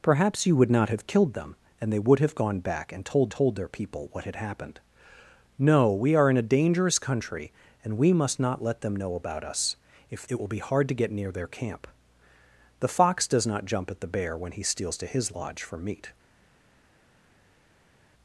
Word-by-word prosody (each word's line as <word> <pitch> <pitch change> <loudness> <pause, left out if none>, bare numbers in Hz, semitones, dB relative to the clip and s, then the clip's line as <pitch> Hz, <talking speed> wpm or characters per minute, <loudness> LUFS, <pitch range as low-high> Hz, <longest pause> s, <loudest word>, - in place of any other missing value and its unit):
"Perhaps 190 +7 +3
you 175 - +6
would 125 -3 +6
not 115 -3 +4
have 110 -2 -4
killed 200 - +3
them, - - -10 0.2
and 110 -2 -2
they 105 - +1
would 135 +6 +6
have 155 0 +2
gone 105 -7 -2
back - - -5
and 95 +2 -12
told 135 -3 +2
told 130 -5 +1
their 95 -3 -7
people - - -10
what - - -9
had - - -9
happened. - - -9 0.8
No, 135 -7 +5
we 135 +11 +2
are 140 -3 +6
in 130 - +4
a 115 -1 -2
dangerous 170 +5 +4
country, 125 -5 -5 0.3
and 110 -1 -5
we 155 +10 +5
must 145 -7 +2
not 125 0 -1
let 115 0 -4
them 105 -3 -3
know 95 -2 -5
about 90 - -7
us. - - -1 0.3
If - - -12
it 125 - -3
will 105 - -7
be 110 - -5
hard 135 +5 0
to 135 -3 -3
get 115 -2 +1
near 100 -2 -6
their 90 -2 -7
camp. - - -10 0.9
The - - 0
fox 180 0 +4
does 120 -4 +2
not 105 -3 -3
jump 95 0 -4
at 100 - -12
the 85 - -9
bear 85 -3 -3
when 90 +1 -9
he 100 +2 -11
steals - - -2
to - - -8
his 120 -5 -2
lodge - - -9
for - - -11
meat." - - -9
120 Hz, 205 wpm, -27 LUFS, 100-140 Hz, 0.9 s, you